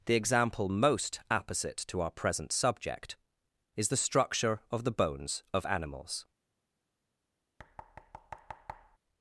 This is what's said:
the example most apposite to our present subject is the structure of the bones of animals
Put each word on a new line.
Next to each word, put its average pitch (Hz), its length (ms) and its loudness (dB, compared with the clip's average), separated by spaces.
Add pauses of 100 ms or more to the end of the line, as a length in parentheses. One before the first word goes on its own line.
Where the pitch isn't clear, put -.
the 117 100 4
example 113 520 2
most 107 520 2 (100)
apposite - 480 -2 (100)
to 92 140 -2
our 82 80 0
present - 420 -2
subject - 680 -2 (580)
is 107 140 0
the 131 100 2
structure - 640 2 (100)
of 117 140 -2
the 123 80 2
bones 71 520 0 (120)
of 95 100 2
animals 76 640 -4 (3000)